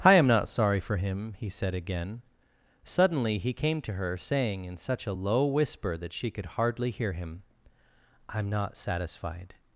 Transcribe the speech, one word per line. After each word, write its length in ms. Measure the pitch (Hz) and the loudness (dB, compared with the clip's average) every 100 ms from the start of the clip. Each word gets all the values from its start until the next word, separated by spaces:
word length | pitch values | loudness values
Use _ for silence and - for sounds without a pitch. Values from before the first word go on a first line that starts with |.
"I 100 | - | 10
am 140 | 196 135 | 8 8
not 220 | 113 95 | 4 4
sorry 300 | - 107 101 | 2 2 2
for 180 | - 101 | 0 0
him," 380 | 98 95 110 101 | 0 -2 -6 -8
he 140 | 104 | -8
said 240 | - 95 | -2 -2
again. 480 | 90 87 90 87 117 - _ _ _ _ _ | -2 -4 -4 -4 -8 -14 _ _ _ _ _
Suddenly 540 | - - 180 160 113 107 | -4 4 4 4 0 0
he 160 | 113 | -2
came 280 | 120 151 160 | 0 -2 -2
to 120 | - | -4
her 240 | 95 92 90 | -4 -2 -4
saying 460 | - 139 120 95 | -2 0 0 -2
in 140 | 90 92 | -8 -8
such 280 | - 127 - | -4 -4 -4
a 80 | |
low 340 | 92 98 117 | -2 0 2
whisper 520 | 143 139 147 - 101 82 | 2 2 0 -2 -4 -4
that 160 | 85 | -6
she 180 | - 120 | -6 -6
could 140 | - | -6
hardly 460 | 92 - 120 117 123 | -8 0 0 0 -4
hear 220 | 110 110 | -2 -4
him, 300 | 85 85 87 - _ - _ _ _ _ _ - | -2 -6 -10 -16 _ -20 _ _ _ _ _ -8
"I'm 200 | 107 101 | -4 -2
not 280 | 104 101 - | -2 -2 -4
satisfied. 800 | - 87 85 - 82 85 87 - _ | -4 -2 -4 -6 -8 -8 -12 -18 _